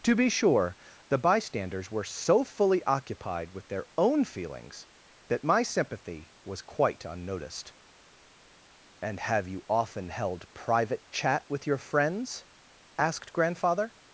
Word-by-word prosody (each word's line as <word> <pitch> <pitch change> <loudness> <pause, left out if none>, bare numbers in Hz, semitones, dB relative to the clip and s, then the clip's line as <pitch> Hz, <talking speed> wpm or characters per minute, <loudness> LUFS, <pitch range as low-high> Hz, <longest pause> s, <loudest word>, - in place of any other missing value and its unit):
To 235 0 +6
be 250 +2 +5
sure, 90 - +4 0.3
the 140 - +3
bystanders 100 - +1
were 110 -1 -2
so 170 - +3
fully 195 -7 +3
occupied 110 -10 -2
with 95 +1 -13
their 95 -1 -5
own 270 - +5
feelings, 90 - -11 0.4
that - - -1
my - - +5
sympathy 80 -3 -4
was - - -9
quite - - 0
unnoticed." 90 0 -8 1.2
"And - - -6
have - - 0
you 95 0 -9
often 110 -5 0
held 85 +1 -5
private 115 -1 0
chat - - +1
with 140 -1 -4
your 145 -1 +2
friends?" 150 - -1 0.5
asked 155 +1 0
Grandfather. 175 +6 +1
130 Hz, 130 wpm, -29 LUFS, -, 1.2 s, To